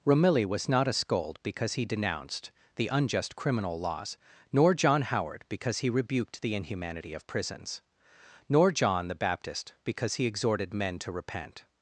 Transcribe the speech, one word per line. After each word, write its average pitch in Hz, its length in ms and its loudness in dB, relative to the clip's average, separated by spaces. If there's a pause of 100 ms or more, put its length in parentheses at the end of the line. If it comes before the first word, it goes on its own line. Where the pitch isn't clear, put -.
Romilly 143 420 6
was 95 220 -2
not 131 200 4
a 123 60 0
scold 80 500 -2
because 110 300 -4
he 123 120 -2
denounced 92 640 -4 (240)
the 113 120 0
unjust 123 480 0
criminal 101 440 -2
laws, 85 380 -6 (340)
nor 156 220 6
John 147 300 4
Howard 98 440 -4
because - 320 -4
he 131 100 0
rebuked 123 540 -2
the 110 140 -2
inhumanity 85 580 -6
of 76 140 -12
prisons, - 560 -6 (680)
nor 165 240 6
John 92 360 2
the 87 80 -4
Baptist - 580 -4 (100)
because - 320 -2
he 131 100 0
exhorted 104 480 0
men 95 260 -2
to - 120 -8
repent. 85 520 -8 (180)